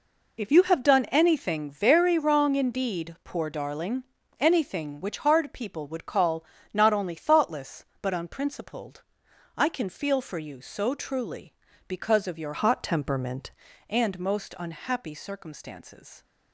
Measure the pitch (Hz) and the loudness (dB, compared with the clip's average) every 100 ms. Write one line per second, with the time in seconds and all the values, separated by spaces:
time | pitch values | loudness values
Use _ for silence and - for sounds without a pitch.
0 | _ _ _ - 208 311 370 320 285 269 | _ _ _ -10 6 6 6 4 6 4
1 | 240 285 339 311 - 156 147 143 214 330 | 4 4 4 2 0 -4 -6 0 4 6
2 | 359 339 294 294 294 277 262 254 254 185 | 4 2 2 2 2 2 0 -2 -2 -4
3 | 160 160 - 175 156 151 143 147 180 254 | -6 -12 -8 -4 -4 -4 -4 -4 -4 -4
4 | - _ _ _ 294 349 294 170 151 147 | -8 _ _ _ 2 4 0 -6 -6 -6
5 | 190 - 294 320 277 - 214 160 143 160 | -6 0 2 4 2 -8 -8 -6 -8 -8
6 | - 208 175 160 _ _ _ 208 214 208 | -4 0 2 0 _ _ _ 2 4 4
7 | 190 165 - 311 - 156 135 - _ _ | -2 -6 4 4 4 -4 -10 -18 _ _
8 | 196 180 170 - 285 - - 127 107 - | -4 -2 -6 -6 -6 -6 -12 -12 -14 -18
9 | _ _ _ _ _ - 294 - 190 - | _ _ _ _ _ 0 0 0 -6 -4
10 | 285 269 - 170 156 131 - - 208 277 | 0 0 -2 -8 -8 -12 -12 -4 -2 -2
11 | - 262 214 127 - _ _ _ _ 185 | -4 -4 -4 -8 -12 _ _ _ _ -8
12 | - 214 190 165 151 147 214 247 - 160 | 2 2 2 -6 -8 0 0 0 0 -2
13 | 139 135 127 131 - _ - - _ 233 | 0 -2 -2 -6 -10 _ -20 -20 _ 0
14 | 220 175 180 202 - - 175 160 - 247 | 0 -2 -4 -4 -6 -10 -10 -10 -6 -6
15 | 160 151 - 196 160 151 - 92 - - | -6 -12 -12 -10 -12 -14 -14 -14 -18 -20
16 | - - _ _ _ | -20 -20 _ _ _